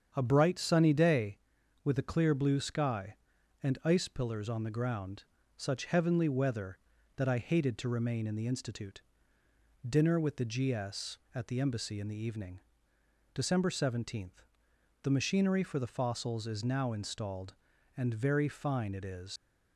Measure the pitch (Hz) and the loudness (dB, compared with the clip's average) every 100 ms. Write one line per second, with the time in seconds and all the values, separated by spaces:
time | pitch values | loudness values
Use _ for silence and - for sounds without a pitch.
0 | _ - 120 139 160 185 - 165 160 143 | _ -2 4 6 6 2 2 6 6 6
1 | 170 143 104 - _ _ _ _ 147 131 | 6 4 0 -8 _ _ _ _ 0 0
2 | - 165 160 139 139 139 - - 143 110 | 0 2 4 4 2 2 -2 -2 -2 -2
3 | 98 - _ _ _ _ 143 135 160 180 | -8 -16 _ _ _ _ -2 0 2 2
4 | - - 120 110 104 113 110 113 123 110 | 2 -4 -4 -2 -4 -4 -4 -2 -2 -4
5 | 92 101 _ _ _ _ - 127 - 175 | -6 -12 _ _ _ _ -4 -4 0 0
6 | 170 170 160 127 135 110 95 - _ _ | 4 2 2 2 0 -2 -8 -12 _ _
7 | _ - 127 123 - 165 135 107 123 120 | _ -4 0 0 2 0 2 -2 -2 0
8 | 117 117 107 107 117 127 - - 98 - | 0 -2 -2 -2 -2 -4 -6 -10 -12 -14
9 | _ _ _ _ _ _ _ _ 120 143 | _ _ _ _ _ _ _ _ 0 4
10 | 160 170 151 - 120 120 131 117 98 - | 4 2 0 -2 -4 0 0 -2 -4 -8
11 | - - _ 127 110 123 139 113 - 104 | -12 -14 _ -10 -6 -2 -2 -2 -6 -6
12 | 104 107 110 110 92 92 _ _ _ _ | -6 -4 -6 -6 -10 -12 _ _ _ _
13 | _ _ _ - - 185 185 - 139 117 | _ _ _ -4 2 2 2 0 -2 -2
14 | 110 113 90 _ _ _ _ _ _ _ | -4 -6 -8 _ _ _ _ _ _ _
15 | 139 139 - 196 196 190 180 147 123 - | 0 2 2 2 4 2 0 -2 -4 -2
16 | 123 117 - 113 113 107 120 135 131 107 | -2 -2 -4 -4 -4 -2 -2 0 -2 -4
17 | 101 - 104 95 95 _ _ _ _ - | -6 -6 -6 -6 -10 _ _ _ _ -4
18 | 123 110 139 147 147 - 147 131 104 98 | -2 0 2 2 0 -2 -2 -2 -2 -6
19 | 95 90 95 - _ _ _ | -8 -10 -12 -14 _ _ _